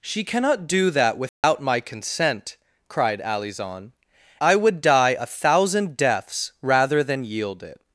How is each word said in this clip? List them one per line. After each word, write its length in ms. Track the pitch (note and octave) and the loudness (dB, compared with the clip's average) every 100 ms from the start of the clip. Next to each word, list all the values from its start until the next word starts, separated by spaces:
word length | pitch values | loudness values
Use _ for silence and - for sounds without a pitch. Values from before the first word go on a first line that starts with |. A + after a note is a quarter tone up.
"She 220 | - G#3+ | -6 -8
cannot 440 | G#3 A#3+ C4+ B3+ | -4 -2 0 -2
do 240 | E3 F#3+ F#3 | 0 2 2
that 260 | C#3+ A2+ A2 | 4 2 0
without 440 | B2+ _ D3+ D#3 | -8 _ 0 2
my 200 | C#3 B2 | -2 -2
consent," 720 | - A2+ - - D#3+ A2 - - _ _ _ | -4 -12 -10 -2 -2 -2 -10 -20 _ _ _
cried 320 | - A#2 G#2 | -2 -2 -2
Alizon, 720 | A2 G#2 G#2 F#2+ G2 F#2 G#2 _ _ _ _ _ | -4 -4 -6 -8 -10 -10 -16 _ _ _ _ _
"I 180 | D#3 G3+ | 2 4
would 240 | A3 F3 | 2 2
die 360 | D3+ C3+ B2+ B2+ | 4 6 4 0
a 100 | B2 | -6
thousand 720 | - D#3 E3 G3 G3+ G3 C3+ | -2 2 2 2 -2 -4 0
deaths 540 | C3+ G2+ - - - _ | 0 0 -4 -10 -10 _
rather 420 | C3 C3 C3+ D3+ | 2 2 4 0
than 220 | C3+ C3+ A#2 | 0 -4 -4
yield 360 | G#2+ G#2 F#2+ | -4 -4 -6
it." 160 | F2 - _ | -14 -20 _